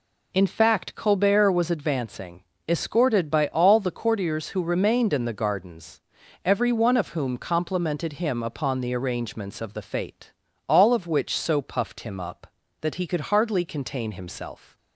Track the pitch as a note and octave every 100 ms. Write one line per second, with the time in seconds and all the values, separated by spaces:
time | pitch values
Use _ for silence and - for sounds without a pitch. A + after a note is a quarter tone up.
0 | _ _ _ F#3 G3 - A3+ G#3+ - -
1 | G#3+ G3+ G3+ G3+ G3+ F3 E3 E3 D3 C3
2 | A2+ - F#2 F2 _ _ - E3+ - A3+
3 | B3+ G#3+ D3+ D3+ D3+ D3 F#3 A3 F#3+ -
4 | A3+ A3 E3+ D#3 - F#3+ E3+ F3 G#3 A#3+
5 | A3+ C#3+ A#2+ G#2+ G#2+ G2+ F2+ E2 - -
6 | _ _ - - F3+ G3 A#3+ A#3 A3+ B3+
7 | - E3+ C3+ B2 - E3+ F3+ F#3 E3+ D3
8 | E3 D3 E3 A#2+ A#2 - C#3+ C3 B2 B2
9 | C3 A#2+ A#2 - G2 - G#2+ G#2+ - A#2
10 | F#2+ _ - _ _ _ - D#3 A3 A#3+
11 | F3 D#3 - - - D3+ - - A2+ -
12 | A2+ G2 F2 - - _ _ _ D#3 -
13 | F3+ E3+ C#3 G#3 A3+ G3 F3 D3 C3 C3+
14 | A2 G2 F2+ - E2 - - _ _